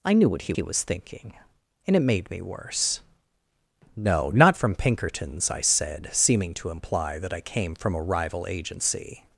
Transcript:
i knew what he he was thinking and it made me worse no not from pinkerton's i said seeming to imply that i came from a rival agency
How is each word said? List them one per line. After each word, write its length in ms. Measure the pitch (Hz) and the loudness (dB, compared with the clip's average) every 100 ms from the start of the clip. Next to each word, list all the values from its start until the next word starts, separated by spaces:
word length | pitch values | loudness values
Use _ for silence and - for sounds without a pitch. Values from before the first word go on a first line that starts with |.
i 100 | 185 | 4
knew 160 | 220 165 | 6 6
what 140 | 82 | 4
he 100 | - | -2
he 100 | 82 | -4
was 220 | 82 - | -2 -4
thinking 520 | - 95 - - 110 - _ _ _ _ - | -2 -6 -6 -16 -16 -20 _ _ _ _ 2
and 80 | |
it 60 | 190 | 4
made 300 | 131 101 92 | 6 2 0
me 100 | 92 | -10
worse 600 | 92 98 - - - - _ _ _ _ _ _ _ _ - | -10 -10 -8 -4 -2 -4 _ _ _ _ _ _ _ _ -16
no 360 | - 104 82 67 | -4 0 2 2
not 260 | 107 170 180 | 6 6 6
from 180 | 120 | -2
pinkerton's 760 | 95 131 113 82 - 71 76 - | 2 0 0 -2 -6 -8 -4 -4
i 100 | - | -2
said 480 | - - 73 76 - | 0 0 -2 -8 -6
seeming 420 | - - 113 87 | 0 4 4 0
to 160 | 85 87 | -6 -8
imply 480 | 82 - 87 78 76 | -8 -4 -2 -2 -6
that 140 | 90 | -6
i 80 | 87 | -8
came 340 | - 120 87 | -6 -4 -4
from 200 | 80 104 | -4 -4
a 60 | 85 | -4
rival 460 | 85 87 82 90 90 | -2 -2 -2 -4 -6
agency 760 | 90 80 90 - - - - _ | -6 -8 -4 -4 -4 -10 -16 _